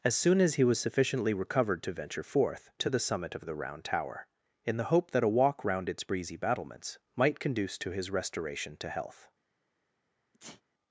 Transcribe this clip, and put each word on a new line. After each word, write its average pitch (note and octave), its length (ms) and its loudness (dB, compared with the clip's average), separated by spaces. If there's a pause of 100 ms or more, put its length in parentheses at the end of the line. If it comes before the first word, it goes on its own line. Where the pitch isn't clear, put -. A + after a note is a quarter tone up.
As B2 120 2
soon F#3 260 4
as E3+ 140 4
he C#3 80 6
was B2 160 4
sufficiently A#2 540 2
recovered F#2+ 500 0
to F#2+ 100 -4
venture - 300 -6
forth, G#2 560 0
to - 100 0
the C3 100 0
summit F2+ 360 -2
of D#2+ 100 -8
the D#2+ 80 -6
Round D2 300 -8
Tower, - 440 -4 (360)
in A2+ 140 -2
the A2+ 80 -2
hope E3+ 260 2
that - 120 2
a A2 60 4
walk B2+ 340 2
round F#2+ 240 0
its F2 160 -6
breezy F2 360 -4
battlements E2 600 -4 (200)
might B2 240 2
conduce A2 380 -2
to F#2 120 -4
his F#2 180 -4
restoration D#2 680 -4
to E2 120 -8
health. - 400 -10 (1600)